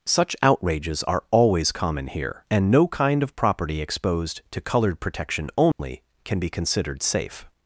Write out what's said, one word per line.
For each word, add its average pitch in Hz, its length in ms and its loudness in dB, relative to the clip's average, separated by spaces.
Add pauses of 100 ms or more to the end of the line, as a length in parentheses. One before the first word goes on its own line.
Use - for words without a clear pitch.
Such - 360 0
outrages 80 640 0
are 87 240 -2
always 107 420 4
common 73 360 -4
here, 65 440 -8
and 98 200 4
no 147 180 6
kind 143 340 0
of 135 120 -4
property 78 480 -2
exposed 85 600 -2 (100)
to - 80 -6
colored 110 400 0
protection 80 580 -6
only, 147 440 0 (220)
can 98 160 -2
be 85 100 -2
considered 78 540 -4
safe. - 440 -4 (180)